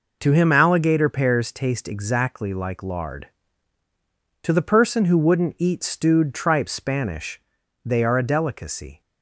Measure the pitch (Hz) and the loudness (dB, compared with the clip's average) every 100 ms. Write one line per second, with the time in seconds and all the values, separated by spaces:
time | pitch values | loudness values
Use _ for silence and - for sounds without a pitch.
0 | _ _ 147 151 170 143 165 175 160 160 | _ _ 2 4 4 4 4 4 2 2
1 | 151 - 131 120 117 - 131 120 - 101 | 0 0 2 2 -2 -4 -4 -4 -6 -8
2 | 101 120 127 - 101 95 92 92 95 87 | -2 -2 -2 -4 -6 -4 -6 -8 -8 -6
3 | 78 67 - _ _ _ _ _ _ _ | -6 -10 -16 _ _ _ _ _ _ _
4 | _ _ _ _ - 165 - 214 233 233 | _ _ _ _ -2 0 2 2 4 2
5 | 180 170 151 175 175 - 175 175 - - | 2 4 4 2 0 -2 -2 -2 -8 -2
6 | 160 160 151 - 170 156 98 - - 139 | 2 2 2 -2 0 0 -2 -6 -4 -4
7 | 117 80 - - _ _ _ _ 117 120 | -4 -6 -10 -16 _ _ _ _ -2 0
8 | 117 123 123 147 160 - 76 - 67 71 | 2 0 0 -2 -2 -6 -12 -12 -14 -18
9 | _ _ | _ _